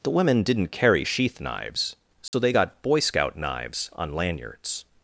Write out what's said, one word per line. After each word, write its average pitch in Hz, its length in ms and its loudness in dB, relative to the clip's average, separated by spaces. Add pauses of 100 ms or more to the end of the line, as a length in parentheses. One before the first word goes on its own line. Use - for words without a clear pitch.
The 143 80 0
women 156 300 4
didn't 101 280 2
carry 101 340 4
sheath - 360 -2
knives, 57 560 -8 (260)
so - 180 -4
they 123 140 2
got 101 300 2
Boy 147 180 2
Scout 73 360 0
knives 64 560 -6
on 76 220 -6
lanyards. 82 720 -6 (180)